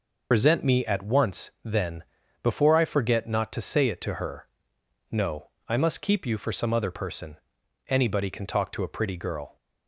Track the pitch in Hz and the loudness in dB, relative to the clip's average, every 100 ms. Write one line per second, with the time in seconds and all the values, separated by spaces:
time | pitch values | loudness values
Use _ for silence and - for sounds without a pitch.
0 | _ _ _ 117 135 165 139 127 113 98 | _ _ _ 4 6 4 2 2 2 -4
1 | 104 135 113 - - _ 113 104 87 82 | 0 2 2 -2 -6 _ -4 -2 -2 -6
2 | - _ _ _ 120 - 147 160 165 147 | -14 _ _ _ -4 2 4 4 2 0
3 | 113 113 113 110 110 - - 151 131 90 | 2 0 0 -2 -2 -4 0 2 0 -2
4 | - 87 85 71 - _ _ _ _ _ | -6 -4 -6 -8 -16 _ _ _ _ _
5 | _ 110 92 78 - _ - 120 160 - | _ -2 -2 -4 -12 _ -4 0 2 0
6 | - 202 123 107 - - 113 117 101 - | 0 0 0 -2 -2 -2 0 0 -2 -4
7 | 92 - 78 76 _ _ _ _ - 131 | -6 -6 -8 -14 _ _ _ _ -2 0
8 | 123 101 98 - 101 107 95 - 90 - | 2 2 -2 -4 -2 -2 -2 -4 -6 -2
9 | 110 90 90 78 71 _ _ _ | -4 -2 -4 -6 -8 _ _ _